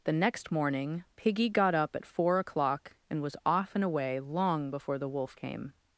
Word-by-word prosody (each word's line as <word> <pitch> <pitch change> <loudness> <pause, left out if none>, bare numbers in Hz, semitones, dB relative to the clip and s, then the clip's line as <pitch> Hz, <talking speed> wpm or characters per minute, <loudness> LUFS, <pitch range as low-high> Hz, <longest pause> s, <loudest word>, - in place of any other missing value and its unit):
The - - +1
next 195 +10 +2
morning 150 +1 -1
piggy 220 +1 +2
got 195 -5 +4
up 155 -1 +1
at - - -7
four 175 +1 +3
o'clock 145 -6 -1
and 155 - -3
was 145 -1 -4
off 190 +3 +2
and 200 - +3
away 140 -7 0
long 155 0 0
before 140 0 -3
the 140 0 -4
wolf 135 -1 -5
came. - - -9
155 Hz, 190 wpm, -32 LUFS, 140-185 Hz, -, got